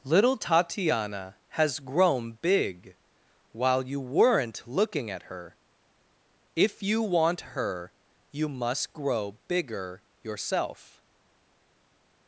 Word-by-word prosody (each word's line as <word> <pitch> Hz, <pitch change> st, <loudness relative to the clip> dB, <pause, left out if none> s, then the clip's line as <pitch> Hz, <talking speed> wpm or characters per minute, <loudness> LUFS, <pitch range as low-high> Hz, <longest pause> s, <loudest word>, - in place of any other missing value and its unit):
Little 200 Hz, -, +5 dB
Tatiana 155 Hz, -, 0 dB
has 155 Hz, -4 st, +1 dB
grown 135 Hz, -4 st, +2 dB
big 115 Hz, -, 0 dB, 0.5 s
while 130 Hz, +2 st, +2 dB
you 140 Hz, +2 st, -5 dB
weren't 135 Hz, -, +3 dB
looking 145 Hz, -, 0 dB
at 95 Hz, -, -7 dB
her, 90 Hz, -2 st, -12 dB, 1.0 s
if 200 Hz, +4 st, +2 dB
you 215 Hz, +3 st, +2 dB
want 175 Hz, -4 st, +2 dB
her 90 Hz, -1 st, -5 dB, 0.4 s
you 155 Hz, +1 st, -2 dB
must 125 Hz, -1 st, -2 dB
grow 115 Hz, -9 st, -3 dB
bigger 110 Hz, -, -3 dB, 0.2 s
yourself. 105 Hz, -3 st, -4 dB
135 Hz, 100 wpm, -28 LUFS, 110-170 Hz, 1.0 s, Little